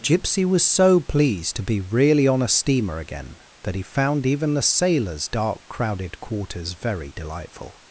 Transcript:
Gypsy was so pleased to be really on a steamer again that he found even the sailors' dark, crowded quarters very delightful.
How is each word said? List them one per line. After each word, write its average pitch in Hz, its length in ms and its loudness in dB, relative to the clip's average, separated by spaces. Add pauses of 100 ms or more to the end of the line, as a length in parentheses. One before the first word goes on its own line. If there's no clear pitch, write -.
Gypsy 175 440 0
was 185 200 2
so 185 380 6
pleased 139 560 0
to 98 60 -4
be 101 180 0
really 135 460 4
on 131 140 2
a 120 60 0
steamer 107 520 0
again 71 420 -12 (220)
that - 120 -4
he 95 80 -4
found 139 420 0
even 143 280 0
the 143 80 0
sailors' 123 680 0
dark, 110 440 -4
crowded 98 520 -4
quarters 90 520 -6
very 87 400 -6
delightful. 78 760 -12